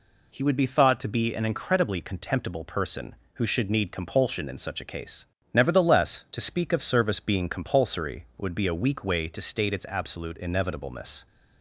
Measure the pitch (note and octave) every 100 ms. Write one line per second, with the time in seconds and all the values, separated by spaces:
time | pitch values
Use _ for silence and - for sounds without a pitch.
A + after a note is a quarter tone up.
0 | _ _ _ - C#3+ C3+ C3 - C3+ B2
1 | A2 A#2 A2+ - A2 G#2+ - F#3 D#3 F#2
2 | - F2+ - C3 G#2+ E2+ D#2 - F#2 -
3 | A#1 - _ - A2+ - G2 A2 G2 -
4 | F2+ C3+ B2+ - D2 B1+ - - - D2+
5 | - - - _ _ A#2 B2+ F3 E3+ A#2
6 | E2 - - - - F3 F3 E3+ - B2
7 | G#2+ G2+ - G2 F2 - E2+ C#3 B2 -
8 | D2+ A#1 - - F#2+ E2+ F#2 E2+ B2 C#3+
9 | F#2+ E2+ D#2+ G2+ - - G#2 F#2+ - F#2+
10 | F2 E2+ E2 E2 F2 F2+ F#2 D2+ C#2 B1
11 | - - - _ _ _